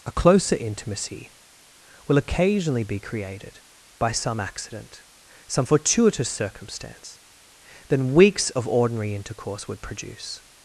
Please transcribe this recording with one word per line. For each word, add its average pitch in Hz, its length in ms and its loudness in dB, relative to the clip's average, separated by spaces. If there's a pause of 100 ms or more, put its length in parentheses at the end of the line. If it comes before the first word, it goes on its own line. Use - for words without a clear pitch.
A 123 60 -8
closer - 480 4
intimacy 107 760 -8 (720)
will 143 120 4
occasionally 165 640 0
be 101 160 -6
created 98 600 -10 (380)
by 117 140 0
some 113 260 -4
accident, - 640 -10 (440)
some 131 200 0
fortuitous 151 640 2
circumstance, - 920 -10 (680)
than 135 260 0
weeks 190 380 8
of 123 160 -2
ordinary 117 460 0
intercourse 101 540 -10
would 101 140 -10
produce. - 600 -12 (220)